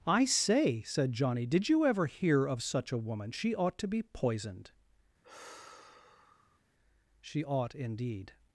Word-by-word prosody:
"I 265 Hz, -, +5 dB
say!" 215 Hz, -, +4 dB
said 130 Hz, +4 st, -1 dB
Johnny. 120 Hz, -1 st, -1 dB
"Did 175 Hz, -, +1 dB
you 315 Hz, 0 st, +5 dB
ever 195 Hz, -, +3 dB
hear 140 Hz, -1 st, +2 dB
of 125 Hz, -3 st, -4 dB
such 135 Hz, 0 st, -3 dB
a 125 Hz, -, -1 dB
woman! 110 Hz, -2 st, -7 dB
She 225 Hz, -, -2 dB
ought 180 Hz, -4 st, -1 dB
to 210 Hz, -, -4 dB
be 220 Hz, +3 st, -2 dB
poisoned. 110 Hz, -, -5 dB, 2.5 s
She 150 Hz, 0 st, -5 dB
ought 130 Hz, -4 st, -3 dB
indeed. 115 Hz, -6 st, -7 dB
135 Hz, 140 wpm, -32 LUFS, 115-195 Hz, 2.5 s, I